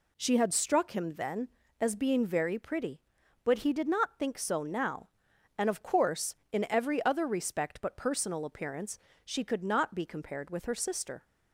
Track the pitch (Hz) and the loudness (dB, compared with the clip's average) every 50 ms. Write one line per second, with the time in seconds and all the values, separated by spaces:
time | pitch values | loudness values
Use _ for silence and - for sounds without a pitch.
0 | _ _ _ _ - - 247 233 233 208 - - - - 294 302 - - - 196 | _ _ _ _ 0 2 4 4 4 4 2 0 2 4 2 2 2 2 -4 -4
1 | 175 165 151 160 123 135 165 208 254 - _ _ _ _ _ _ 233 233 214 208 | -4 -4 -4 -4 -6 -4 -2 -4 -6 -6 _ _ _ _ _ _ 0 0 0 0
2 | 269 262 269 247 233 185 180 165 160 170 190 226 - - 302 330 254 160 131 - | 2 2 4 4 2 4 2 2 2 2 0 -4 -4 -4 -4 -4 -2 -4 -8 -10
3 | _ _ _ _ _ _ _ _ _ 233 254 240 - 285 269 294 311 285 359 415 | _ _ _ _ _ _ _ _ _ 2 2 4 4 0 2 2 2 2 2 2
4 | 466 - _ _ 294 277 247 - - - 185 156 147 151 175 233 269 190 135 - | 2 0 _ _ -4 -4 -4 -6 -2 0 0 0 0 -2 -2 -2 -2 -2 -4 -6
5 | - _ _ _ _ _ _ _ _ _ _ - 202 220 202 - - - - 359 | -12 _ _ _ _ _ _ _ _ _ _ 0 2 2 0 0 -2 2 4 4
6 | 247 165 160 - - - - _ _ _ - 202 208 - 214 233 233 277 302 262 | 4 4 2 -2 -6 -6 -8 _ _ _ -2 -2 0 2 0 0 2 2 -2 2
7 | - - 277 320 330 277 220 180 - - - - 147 - - - - 180 _ - | 2 2 2 2 0 0 0 -2 -2 -4 -2 -2 -4 -4 -6 -6 -6 -6 _ -2
8 | - 247 285 - - 202 175 156 151 147 _ - 160 143 139 147 196 214 - _ | -2 -2 0 0 -2 -2 -2 -4 -4 -6 _ -6 -6 -6 -4 -6 -6 -8 -10 _
9 | _ _ _ _ _ - - 269 240 - 240 185 175 196 208 247 - - - 180 | _ _ _ _ _ -6 -4 -4 0 0 -2 -2 0 0 2 2 2 0 -2 -6
10 | 165 - - 151 151 - 143 139 143 - 175 170 - 240 240 - - 381 370 - | -6 -6 -6 -10 -8 -6 -8 -8 -6 -6 -8 -6 -4 -4 -4 -4 -4 -4 -4 -6
11 | - - 127 127 _ _ _ _ _ _ | -6 -8 -10 -12 _ _ _ _ _ _